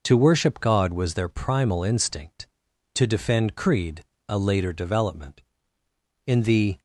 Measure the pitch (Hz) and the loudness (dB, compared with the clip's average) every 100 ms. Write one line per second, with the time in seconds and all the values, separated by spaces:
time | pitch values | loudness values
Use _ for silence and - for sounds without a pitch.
0 | - 123 147 160 156 - 113 107 92 87 | 4 4 6 4 0 0 0 2 2 0
1 | 90 80 87 - - 135 127 87 92 120 | -2 -2 -6 -6 -4 -2 0 0 0 -2
2 | - - 76 _ - _ _ _ _ - | -2 -6 -14 _ -20 _ _ _ _ -2
3 | 113 104 - 117 110 - 196 120 85 78 | 0 0 0 0 0 -2 0 0 -2 -10
4 | - _ - 104 98 98 92 85 87 110 | -18 _ -6 -2 0 0 -2 -4 -2 -2
5 | 107 80 71 - _ _ _ _ _ _ | -2 -6 -16 -18 _ _ _ _ _ _
6 | _ _ - 123 113 110 104 90 | _ _ 0 0 4 2 2 0